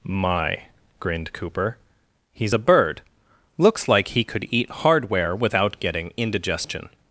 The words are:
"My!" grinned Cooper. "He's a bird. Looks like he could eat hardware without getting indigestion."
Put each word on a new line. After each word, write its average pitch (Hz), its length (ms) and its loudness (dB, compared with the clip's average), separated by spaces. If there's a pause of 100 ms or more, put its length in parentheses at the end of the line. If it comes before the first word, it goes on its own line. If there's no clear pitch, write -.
"My!" 90 600 0 (360)
grinned 82 320 -4
Cooper. 95 460 -4 (560)
"He's 110 220 0
a 117 120 0
bird. 123 360 4 (560)
Looks 214 320 4
like 101 200 4
he 117 160 0
could 107 260 -6
eat 120 180 0
hardware 101 680 0
without 104 440 -2
getting 85 400 -4
indigestion." 101 720 -4 (200)